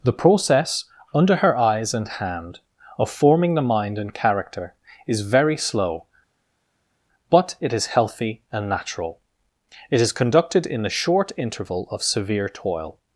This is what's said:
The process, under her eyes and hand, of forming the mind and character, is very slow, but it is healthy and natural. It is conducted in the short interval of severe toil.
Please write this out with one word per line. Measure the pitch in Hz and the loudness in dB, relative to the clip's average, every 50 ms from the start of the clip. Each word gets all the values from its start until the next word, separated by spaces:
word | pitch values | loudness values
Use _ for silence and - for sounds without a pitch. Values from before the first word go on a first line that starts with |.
| - | 0
The | - - | -2 -2
process, | - - 165 208 196 - - 143 131 165 - - - - _ _ - - _ - | 4 6 6 6 6 2 2 2 2 2 -2 -6 -8 -8 _ _ -20 -20 _ 2
under | 147 175 190 190 | 2 4 4 4
her | - - 185 131 | 4 4 2 4
eyes | 123 117 110 107 110 113 107 - | 4 2 2 2 0 -2 -4 -4
and | 113 107 | -4 -4
hand, | - - - 107 90 87 85 82 85 85 - _ _ _ _ - - - | -6 -6 -6 -6 -6 -6 -8 -10 -12 -16 -20 _ _ _ _ -20 -18 -2
of | - 113 - | -2 -2 -2
forming | - - 147 143 156 170 175 175 170 | 0 4 6 6 6 6 4 2 2
the | 156 | 0
mind | 135 123 113 107 107 104 104 | 2 2 0 0 0 -2 -4
and | 104 104 104 - | -6 -8 -8 -6
character, | - - 113 101 98 92 - - - 87 87 _ _ _ - - - - | 0 0 2 2 0 -4 -6 -10 -10 -10 -10 _ _ _ -20 -20 -14 -4
is | - 117 107 | -4 -2 -2
very | 101 101 117 131 147 156 156 | 0 2 2 4 4 4 0
slow, | 147 - - - 107 95 87 82 82 - _ _ _ _ _ _ _ _ _ _ _ _ _ _ _ _ _ _ _ _ _ _ _ _ _ | -2 -4 -4 -2 0 0 -2 -2 -6 -10 _ _ _ _ _ _ _ _ _ _ _ _ _ _ _ _ _ _ _ _ _ _ _ _ _
but | 165 175 180 - - _ | 4 4 4 2 -10 _
it | 170 131 | -4 -2
is | 120 107 - | -2 -2 -4
healthy | - - 123 113 113 - - 117 110 107 _ _ _ | 0 0 0 0 0 -4 -6 -6 -6 -6 _ _ _
and | - 107 104 101 | -8 -6 -4 -4
natural. | 98 92 - - - - 85 82 - _ _ _ _ _ _ _ _ _ _ _ - - - _ | -4 -4 -6 -10 -8 -8 -8 -8 -10 _ _ _ _ _ _ _ _ _ _ _ -20 -20 -6 _
It | 143 120 | 0 0
is | 117 107 | 0 0
conducted | - - 123 120 113 160 170 - - 185 160 | 0 -2 0 2 2 2 2 2 0 -2 0
in | - - 117 | 0 -6 -4
the | 107 98 | -4 -4
short | - - - 165 175 190 190 - - | -4 -4 -2 0 0 0 0 -4 -6
interval | - 131 113 - - 98 - 92 90 101 - | -8 -6 -6 -6 -8 -8 -6 -6 -6 -6 -6
of | - 104 | -8 -4
severe | - - - 113 98 98 107 101 101 98 | -4 -2 -2 -2 -2 -2 -2 -2 -2 -4
toil. | - - - 101 87 80 80 78 - _ _ _ _ | -8 -6 -4 -4 -4 -4 -6 -10 -14 _ _ _ _